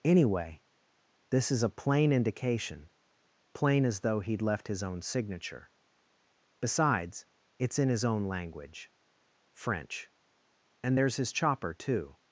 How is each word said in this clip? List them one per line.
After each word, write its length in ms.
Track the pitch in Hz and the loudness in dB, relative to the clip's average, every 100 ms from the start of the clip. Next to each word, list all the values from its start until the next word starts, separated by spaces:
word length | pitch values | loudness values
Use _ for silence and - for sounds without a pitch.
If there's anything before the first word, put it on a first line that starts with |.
"Anyway, 600 | 156 180 127 92 82 80 _ _ _ _ _ _ _ | 6 6 6 2 -4 -12 _ _ _ _ _ _ _
this 200 | 131 - | 0 2
is 120 | 123 | 0
a 60 | 113 | 0
plain 440 | - - 143 151 | 0 0 4 4
indication 760 | 131 110 - 127 117 - 73 78 _ _ _ _ _ _ | 4 2 -2 -2 -2 -4 -12 -16 _ _ _ _ _ _
plain 300 | - 147 139 | 0 2 4
as 160 | 131 101 | 2 0
though 180 | 113 107 | 0 0
he'd 240 | 95 107 | -2 -2
left 240 | 107 104 - | 0 -2 -4
his 160 | 98 | -6
own 180 | 95 90 | -4 -6
signature. 720 | - 131 107 90 - 64 - _ _ _ _ _ _ _ _ _ | -4 -4 -4 -8 -10 -14 -18 _ _ _ _ _ _ _ _ _
Besides, 640 | 120 - 151 104 87 - - _ _ _ | -4 2 2 2 -2 -12 -20 _ _ _
it's 220 | 127 - | -2 0
in 100 | 135 | 2
his 160 | 117 | 2
own 220 | 117 107 98 | 0 0 -2
language 680 | 92 85 73 73 - - _ _ _ _ _ _ | -4 -6 -12 -16 -18 -20 _ _ _ _ _ _
French. 580 | - - 90 67 - - _ _ _ _ _ _ _ | -8 -4 -4 -4 -14 -14 _ _ _ _ _ _ _
And 160 | 127 131 | 0 2
there's 200 | 135 131 | 2 0
his 160 | 123 | -4
chopper, 420 | - 160 135 87 | 0 0 0 -6
too." 420 | 82 - 113 71 - _ | -6 -2 -2 -4 -16 _